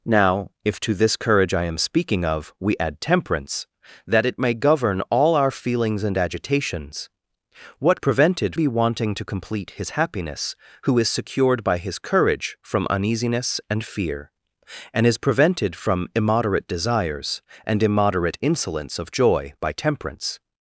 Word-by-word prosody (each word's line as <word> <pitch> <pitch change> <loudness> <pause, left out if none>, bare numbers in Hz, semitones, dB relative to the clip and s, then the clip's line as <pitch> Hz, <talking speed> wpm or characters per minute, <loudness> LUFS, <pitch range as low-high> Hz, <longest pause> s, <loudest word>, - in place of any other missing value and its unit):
Now, 100 -3 +3 0.2
if 105 -4 -1
to 110 - 0
this 110 +2 +3
courage 100 -5 +3
I 85 - +1
am 85 -1 -5
speaking 105 - +1
of 80 -1 -3
we - - +1
add 80 -2 -3
temperance, 150 - 0 0.4
that 110 +1 +4
it 125 - -2
may 125 -2 +2
govern 120 -6 +2
all 160 +3 +5
our 135 -2 +4
feelings 115 -5 -2
and 100 -3 -1
agitations, 90 - -3 0.7
what 180 +6 +3
prevented 155 +6 +2
be 160 -2 +1
wanting 115 -3 0
to - - -6
complete 100 0 -6
his - - -7
happiness - - -3 0.3
who 125 -3 +3
is 115 -2 +3
secured 130 -3 +1
by 90 - +1
his - - -6
courage - - +1
from - - -2
uneasiness 115 +5 0
and 110 +1 -1
fear, 75 -10 -6 0.6
and 115 +1 +3
is 115 -1 +5
prevented 135 - +2
from 90 -2 -2
immoderate 110 -2 +1
desires 85 - -2 0.2
and 110 0 0
immoderate 100 -5 +2
insolence 80 - -2
of - - -8
joy 70 +1 +2
by - - -3
temperance? 150 -2 -4
110 Hz, 150 wpm, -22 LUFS, 90-125 Hz, 0.7 s, all